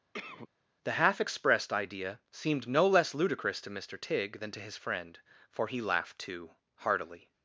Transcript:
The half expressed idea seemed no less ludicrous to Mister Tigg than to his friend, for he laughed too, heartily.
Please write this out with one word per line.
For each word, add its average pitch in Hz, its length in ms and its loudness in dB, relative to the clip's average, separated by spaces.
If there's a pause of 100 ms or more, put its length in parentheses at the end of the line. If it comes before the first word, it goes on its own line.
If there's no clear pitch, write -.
(840)
The 123 100 -4
half 170 280 4
expressed - 520 2
idea 98 480 -4 (100)
seemed 143 360 -2
no 147 200 6
less 185 260 6
ludicrous 143 500 0
to 101 80 -10
Mister 98 280 -10
Tigg 107 400 -2
than 107 140 -8
to 104 80 -10
his 101 180 -12
friend, 87 400 -6 (320)
for 113 160 -2
he 123 140 -4
laughed 90 360 0
too, 87 340 -10 (260)
heartily. 90 540 -2 (140)